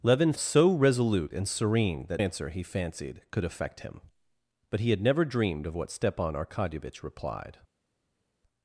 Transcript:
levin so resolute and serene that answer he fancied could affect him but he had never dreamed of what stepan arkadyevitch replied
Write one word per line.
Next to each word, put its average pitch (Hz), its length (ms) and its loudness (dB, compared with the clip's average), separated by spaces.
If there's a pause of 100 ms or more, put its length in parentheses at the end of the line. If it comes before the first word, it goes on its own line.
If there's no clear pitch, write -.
levin 139 340 6
so 170 340 4
resolute 123 600 2
and 95 160 -4
serene 104 600 0
that 85 140 -2
answer 92 320 -2
he 85 140 -6
fancied 82 580 -6 (120)
could 95 120 -2
affect - 360 -6
him - 200 -14 (680)
but 107 100 -2
he 117 120 2
had 95 100 2
never 143 240 4
dreamed 101 400 0
of 80 80 -6
what 82 160 -4
stepan 90 440 -2
arkadyevitch 78 680 -6
replied - 540 -10 (1080)